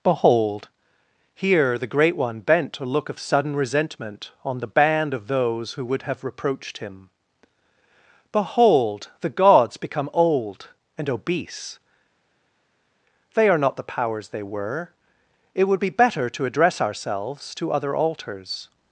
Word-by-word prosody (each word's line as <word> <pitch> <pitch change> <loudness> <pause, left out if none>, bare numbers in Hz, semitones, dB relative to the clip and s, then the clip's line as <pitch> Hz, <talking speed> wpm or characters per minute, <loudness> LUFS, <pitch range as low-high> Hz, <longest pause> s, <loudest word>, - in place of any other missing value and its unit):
Behold'" 115 - +3 0.7
here 155 -11 +3
the 130 - -6
Great 155 +4 +3
One 115 -2 -3
bent 155 +5 +2
a 135 - -7
look 140 +3 -2
of - - -9
sudden 145 +1 0
resentment 140 -6 -3
on 130 -2 -5
the 120 - -6
band 150 +5 +3
of 110 -6 -7
those 115 -4 -1
who 135 - -7
would 135 +2 -3
have 135 -2 -6
reproached 135 +1 -5
him 95 -3 -13 1.2
"'behold 195 - +3
the 170 - -2
gods 195 +3 +6
become 145 -1 -5
old 145 - +1 0.3
and 155 -2 -4
obese. 170 +8 -5 1.5
They 220 -2 +5
are 180 -4 +5
not 135 -3 +1
the - - -10
Powers 110 -4 -4
they - - -8
were. 105 +12 -6 0.6
It 190 - +3
would 195 -1 +1
be 195 - 0
better 235 - +3
to 130 +2 -4
address 160 +7 +2
ourselves 105 +5 -5
to 165 - -4
other 145 -1 -1
altars. 145 - -4
140 Hz, 145 wpm, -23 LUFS, 115-160 Hz, 1.5 s, gods